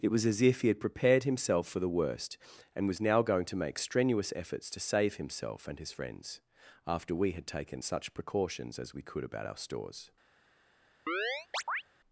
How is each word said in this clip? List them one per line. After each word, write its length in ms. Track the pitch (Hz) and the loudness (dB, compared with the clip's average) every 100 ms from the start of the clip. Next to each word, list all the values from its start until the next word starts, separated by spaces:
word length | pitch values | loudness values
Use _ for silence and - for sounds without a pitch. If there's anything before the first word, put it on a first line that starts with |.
It 80 | 107 | 4
was 160 | 113 | 4
as 160 | 113 104 | 2 6
if 200 | 127 123 | 4 6
he 60 | 117 | 2
had 120 | 104 | 2
prepared 440 | 107 - 123 131 | -2 2 6 6
himself 440 | 135 127 - 87 82 | 4 0 2 2 2
for 120 | 92 | 0
the 100 | 90 | 2
worst, 500 | 87 73 60 - - - - - | 2 2 -2 -8 -12 -16 -20 -10
and 120 | - 98 | 0 0
was 120 | 90 | 2
now 220 | 107 113 | 4 4
going 240 | 110 95 | 6 2
to 100 | 90 | 2
make 220 | 95 76 - | -2 -2 -2
strenuous 560 | - 127 127 110 95 | 0 2 4 2 0
efforts 360 | - 85 - - | -6 -6 -8 -8
to 80 | 95 | -10
save 380 | - 104 104 - | 0 4 2 0
himself 500 | 69 - 55 52 - | -8 -6 -8 -8 -10
and 100 | 71 | -10
his 140 | 80 | -10
friends, 500 | - 65 50 - - _ _ - - - | -8 -8 -8 -12 -16 _ _ -20 -12 -4
after 260 | 85 - | -4 0
we 200 | 85 98 | 2 2
had 140 | 85 - | 0 -6
taken 360 | 78 71 65 | -6 -6 -8
such 320 | - 78 - | -4 -4 -4
precautions 640 | - - 104 90 - 60 - | -10 -4 -2 -2 -4 -10 -8
as 160 | 62 | -10
we 80 | 69 | -10
could 220 | - - | -8 -8
about 240 | 64 55 | -6 -8
our 120 | 53 53 | -8 -10
stores. 540 | - 62 50 - - _ _ _ _ _ _ _ _ _ 156 - 415 302 679 - - - - _ _ | -8 -8 -8 -12 -18 _ _ _ _ _ _ _ _ _ -6 -2 -2 -4 -8 -10 -6 -6 -8 _ _